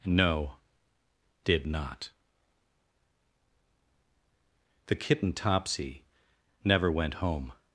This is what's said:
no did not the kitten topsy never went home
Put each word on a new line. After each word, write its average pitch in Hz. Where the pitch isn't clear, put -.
no 87
did 80
not 78
the -
kitten 101
topsy 85
never 92
went 78
home 76